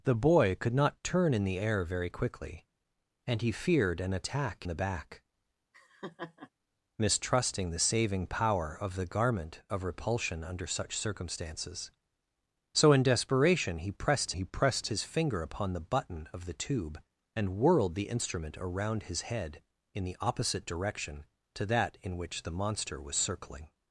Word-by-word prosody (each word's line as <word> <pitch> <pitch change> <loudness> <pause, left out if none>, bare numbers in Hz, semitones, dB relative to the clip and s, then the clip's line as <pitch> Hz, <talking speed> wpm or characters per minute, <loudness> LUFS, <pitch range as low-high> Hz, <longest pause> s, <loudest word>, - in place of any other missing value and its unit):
The 130 - +4
boy 115 - +6
could 120 +6 -2
not 145 +2 +2
turn 180 -3 +3
in 105 -5 +2
the 95 -2 -1
air 105 -3 0
very 90 +1 -3
quickly, - - -7 0.6
and 120 -2 -1
he 115 - +2
feared 110 - +2
an 95 +1 -2
attack 130 +3 -3
the 85 - -5
back, 95 -3 -5 1.8
mistrusting 105 -8 +2
the 85 - -6
saving 95 0 +3
power 90 -9 0
of 100 -2 -5
the 95 -2 -3
Garment 100 -4 -1
of 100 -2 -3
Repulsion 95 -1 -2
under 90 +1 -8
such - - -3
circumstances; 85 -2 -5 0.8
so 150 -1 +10
in 135 -2 +7
desperation 130 - +4
he 100 +5 -5
pressed - - +1
he 95 +3 -4
pressed - - +1
his - - -1
finger 160 - -1
upon 95 +4 -5
the 85 -2 -7
button 80 -3 -3
of 90 - -10
the 85 -1 -8
tube 80 - -4 0.3
and 100 -4 -2
whirled 130 - +5
the 100 0 -4
instrument 90 -10 -3
around 100 +4 -3
his 85 -1 -3
head 95 -11 -6 0.3
in 100 - -5
the 90 0 -7
opposite - - -1
direction 75 0 -5 0.3
to - - -4
that 115 +3 +1
in 90 -4 -7
which 85 -1 -6
the 85 - -8
monster 100 +4 -3
was - - -6
circling. 80 +1 -1
95 Hz, 160 wpm, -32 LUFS, 90-115 Hz, 1.8 s, so